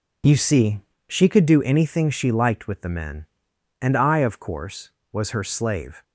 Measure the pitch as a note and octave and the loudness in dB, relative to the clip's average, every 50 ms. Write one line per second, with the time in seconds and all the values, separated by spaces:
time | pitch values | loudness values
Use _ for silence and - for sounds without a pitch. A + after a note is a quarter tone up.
0 | _ _ _ _ - C#3 D3 C3+ - - D#3 C3+ A2 G#2 G#2 G2 _ _ _ _ | _ _ _ _ 2 2 4 4 2 2 4 4 4 2 0 -6 _ _ _ _
1 | _ _ - - F#3 F#3 - G#3+ E3 D3 D#3+ D3 - C3 C3+ D#3 E3 D3 - E3+ | _ _ 0 2 2 4 6 4 4 6 4 4 4 2 2 2 0 0 -2 -2
2 | D#3+ D3+ C3+ - - B2+ A2+ A2+ A#2 A#2+ A2 - - - G2 _ - F2 F2 E2+ | -2 -2 -2 -2 -2 -2 0 2 0 0 -2 -4 -6 -10 -10 _ -6 -6 -6 -6
3 | D#2 D2+ D2 D2+ D2+ _ _ _ _ _ _ _ _ _ _ _ B2+ B2+ C3+ A#2+ | -6 -8 -10 -12 -14 _ _ _ _ _ _ _ _ _ _ _ -2 0 2 2
4 | C3 D3 D#3 D#3 C#3 A#2 - _ - - E2+ C#2+ D#2 G2 - - - _ _ _ | 2 2 2 2 0 0 -2 _ -10 -8 -8 -8 -8 -10 -12 -16 -20 _ _ _
5 | _ _ - A2 G#2+ - - A2 G2 - - - A2+ A2+ G#2 E2+ C2 C2 D2+ - | _ _ -6 -6 -6 -4 -4 -6 -6 -6 -6 -4 -4 -4 -4 -4 -8 -12 -18 -20
6 | _ _ | _ _